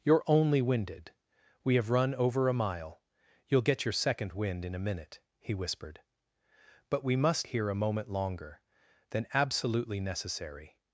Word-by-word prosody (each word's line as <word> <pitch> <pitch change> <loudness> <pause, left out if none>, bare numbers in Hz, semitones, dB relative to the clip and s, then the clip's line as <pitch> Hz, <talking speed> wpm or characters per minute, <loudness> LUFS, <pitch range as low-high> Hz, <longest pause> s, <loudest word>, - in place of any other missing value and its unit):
"You're 155 +2 +6
only 150 -2 +6
winded; 120 -7 -2 0.5
we 130 -1 +4
have 120 -3 +2
run 130 +2 +3
over 130 +1 +2
a 130 - +4
mile; 90 -9 -3 0.5
you'll 135 -2 +5
get 135 +3 +2
your - - 0
second 115 - 0
wind 95 -3 -4
in 90 - -7
a 90 - -6
minute," 95 -6 -6 0.2
he - - -5
whispered. 90 -4 -6 0.9
"But 140 -1 -1
we 130 -1 +2
must 155 +5 +2
here 110 -4 -2
a 100 - -1
moment 105 +1 -1
longer 95 -6 -5 0.5
than 110 +2 -2
absolutely 120 -6 +1
necessary. 80 -5 -6
110 Hz, 160 wpm, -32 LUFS, 95-130 Hz, 0.9 s, You're